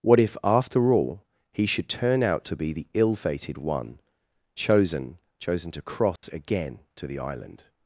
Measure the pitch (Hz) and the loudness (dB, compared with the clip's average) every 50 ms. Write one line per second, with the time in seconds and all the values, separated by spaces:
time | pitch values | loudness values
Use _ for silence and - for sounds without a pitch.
0 | - 110 120 117 113 104 - - - 98 107 - - - - 127 120 127 127 98 | 8 8 8 8 6 2 0 -2 2 4 4 4 2 2 0 2 4 4 4 4
1 | 67 64 76 101 _ _ _ _ _ _ _ - 107 101 - - 85 - - - | 2 0 -6 -10 _ _ _ _ _ _ _ -2 0 0 0 -4 -2 -4 -4 -2
2 | 123 123 127 131 123 101 85 - _ - - 71 78 78 76 80 76 _ - 107 | 0 0 2 2 2 2 0 -2 _ -8 -6 -4 -4 -4 -4 -6 -10 _ 0 2
3 | 110 110 110 - - 82 73 71 - - - - 69 78 76 65 60 57 58 - | 2 2 2 0 -2 -4 -4 -4 -8 -10 -10 -6 -4 -4 -4 -4 -4 -8 -14 -18
4 | _ _ _ _ _ _ _ _ _ _ _ - - - 107 104 98 85 82 69 | _ _ _ _ _ _ _ _ _ _ _ -6 0 4 4 4 4 2 0 -6
5 | 65 62 85 _ _ _ _ _ - - 87 87 80 85 80 73 - - - - | -6 -8 -14 _ _ _ _ _ -4 -4 -4 -4 -4 -8 -12 -10 -12 -12 -2 0
6 | 117 101 87 - - - - 82 - - 107 95 80 69 60 - _ _ _ - | 0 0 0 -4 -12 -12 -12 -14 -4 -4 -4 -2 -2 -6 -10 -14 _ _ _ -12
7 | - 67 69 69 65 69 69 60 50 50 50 - - _ _ _ _ | -10 -10 -8 -8 -8 -8 -8 -10 -12 -16 -18 -20 -20 _ _ _ _